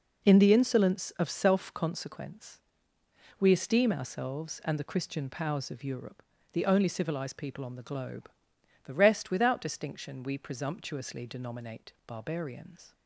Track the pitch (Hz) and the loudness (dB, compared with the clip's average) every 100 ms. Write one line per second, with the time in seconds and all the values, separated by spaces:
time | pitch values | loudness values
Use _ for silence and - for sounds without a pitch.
0 | _ _ - 196 202 220 254 175 185 180 | _ _ 8 10 10 6 6 4 2 0
1 | - - 170 - 196 190 - - 160 - | -8 -4 -4 2 2 2 -2 -4 -4 -4
2 | - - 143 - - - _ _ _ _ | -12 -12 -14 -14 -20 -20 _ _ _ _
3 | _ _ - _ 190 180 - 226 247 147 | _ _ -20 _ 4 4 4 2 2 0
4 | 127 - 131 139 160 - - 151 143 185 | -6 -8 -6 -6 -10 -8 -4 -4 -2 -4
5 | - 160 135 - 156 147 - 120 139 127 | -4 -6 -6 -6 -4 -4 -4 -8 -8 -8
6 | - - _ _ _ 165 - 190 185 - | -10 -18 _ _ _ -2 4 4 4 0
7 | 160 139 135 - 143 135 127 123 117 143 | -4 -4 -6 -8 -10 -8 -10 -10 -8 -6
8 | 123 120 - _ _ _ _ _ - 135 | -6 -10 -14 _ _ _ _ _ -10 6
9 | 202 214 - 185 185 185 151 - 143 - | 6 6 -4 0 2 0 -6 -8 -10 -10
10 | - 135 131 139 - 123 139 135 - 143 | -12 -10 -6 -6 -8 -6 -6 -6 -10 -10
11 | 120 135 120 123 123 120 117 113 - _ | -10 -12 -10 -8 -8 -8 -10 -14 -18 _
12 | - 117 110 165 151 120 - 175 - _ | -12 -10 -6 -6 -8 -10 -16 -20 -20 _